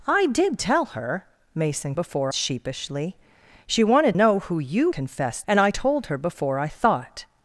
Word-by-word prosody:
"I 395 -1 +4
did 345 +6 +1
tell - - +2
her," - - -7 0.3
Mason 150 -3 -3
before 140 -5 -3
sheepishly. 140 +6 -4 0.5
"She 230 - +3
wanted 255 - +5
know 215 -1 +6
who 175 -3 -4
you 195 - +1
confessed, 135 - -4
and 205 -1 +4
I 200 +1 +5
told 270 +4 -1
her 145 -3 -4
before 140 -4 -3
I 145 - -2
thought. 155 - -1
175 Hz, 160 wpm, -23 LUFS, 140-225 Hz, 0.5 s, know